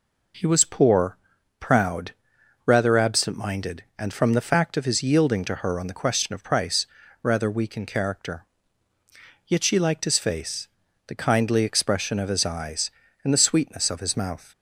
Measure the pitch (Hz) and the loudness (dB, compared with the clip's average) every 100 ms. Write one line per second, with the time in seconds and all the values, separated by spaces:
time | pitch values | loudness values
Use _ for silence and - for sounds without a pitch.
0 | _ _ _ - 160 165 - - 135 98 | _ _ _ -6 2 4 2 4 6 6
1 | 90 - _ _ _ _ - 123 95 87 | 2 -6 _ _ _ _ 2 4 4 -4
2 | 87 _ _ _ _ _ - 120 117 113 | -10 _ _ _ _ _ 4 4 6 4
3 | 113 110 - - 101 98 92 87 - - | 4 0 -2 -4 -6 -4 -6 -10 -16 -10
4 | 107 - 120 117 - 170 165 - 131 110 | -8 0 2 2 2 0 0 -4 -2 -2
5 | 127 151 156 104 90 92 95 87 90 92 | 2 2 4 0 -2 -4 -4 -4 -6 -4
6 | 135 - - - - 131 87 - - _ | -2 -2 -4 -8 -2 -2 0 -4 -4 _
7 | - _ 117 113 107 110 110 - 98 - | -20 _ 0 0 0 -2 -4 -6 -6 -2
8 | 98 98 - 85 _ _ _ _ _ _ | -2 -4 -10 -12 _ _ _ _ _ _
9 | _ - - _ _ 175 - 202 165 156 | _ -20 -20 _ _ -2 0 0 0 -2
10 | 160 - - 80 76 - - _ _ _ | -2 -2 -2 -4 -8 -12 -12 _ _ _
11 | - - - 113 113 113 110 - - 98 | -16 -4 2 2 4 2 2 -2 0 -2
12 | - 104 98 95 87 82 78 78 - _ | -2 -4 -2 -2 -2 -4 -8 -8 -8 _
13 | _ _ 139 143 - 160 143 87 - 85 | _ _ -2 2 2 2 -2 -4 -6 -4
14 | 92 - 92 82 - _ | -4 -4 -6 -8 -14 _